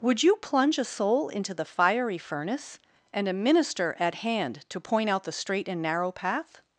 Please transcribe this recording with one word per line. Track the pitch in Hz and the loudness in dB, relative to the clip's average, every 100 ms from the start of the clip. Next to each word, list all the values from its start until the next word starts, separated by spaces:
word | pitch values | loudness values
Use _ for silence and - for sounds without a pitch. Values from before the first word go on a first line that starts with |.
"Would | 233 233 | 2 4
you | 320 427 | 4 4
plunge | - 269 285 302 | 2 2 4 2
a | |
soul | 233 - 202 254 311 | -4 -2 2 2 0
into | 208 196 | -4 -6
the | 170 | -6
fiery | 156 - 180 226 240 175 | -6 4 4 4 -2 -4
furnace, | - 147 160 269 - - _ _ _ | -6 -6 -4 -6 -8 -20 _ _ _
and | 202 196 | -4 -2
a | |
minister | 190 226 330 294 - 170 - | 0 4 4 4 -2 -2 0
at | 170 | -2
hand | 170 226 226 143 107 - | -2 -4 -2 -4 -6 -10
to | 185 | -12
point | - 220 220 | -2 0 2
out | 190 | 0
the | 170 | -2
straight | - - 196 - | -8 -4 -4 -2
and | 175 | -4
narrow | 160 165 180 | -2 0 -2
path?" | - 180 247 330 - _ | -4 -4 -4 -6 -20 _